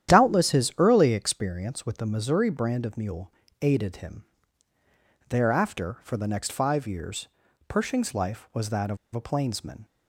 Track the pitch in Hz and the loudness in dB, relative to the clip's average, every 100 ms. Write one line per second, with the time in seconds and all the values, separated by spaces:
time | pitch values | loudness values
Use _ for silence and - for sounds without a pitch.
0 | - 180 262 208 - 139 123 - 185 240 | 8 8 8 4 4 2 0 2 4 6
1 | 139 110 - - 98 87 101 - - - | 6 4 -2 -4 -4 -4 -6 -6 -8 -6
2 | 110 107 113 170 233 139 117 123 120 110 | -4 -4 -2 0 0 -2 -2 -2 -4 -6
3 | 107 87 95 _ _ _ 143 135 104 - | -6 -8 -12 _ _ _ 0 2 0 -8
4 | 92 - - _ _ _ _ _ _ _ | -14 -14 -20 _ _ _ _ _ _ _
5 | _ _ _ 123 117 131 214 - 87 120 | _ _ _ 2 2 2 0 -4 -8 -8
6 | - 113 104 101 - - 135 147 120 90 | -8 -4 -2 -2 -4 -2 0 0 -2 -6
7 | 90 95 - _ _ _ _ 208 220 254 | -6 -10 -12 _ _ _ _ -2 0 -2
8 | 233 110 90 107 - 117 107 107 101 101 | -2 -2 -2 -4 -8 -6 -2 -2 -2 -6
9 | _ 117 - 143 135 107 73 82 110 _ | _ -10 -4 -2 -2 -4 -10 -16 -20 _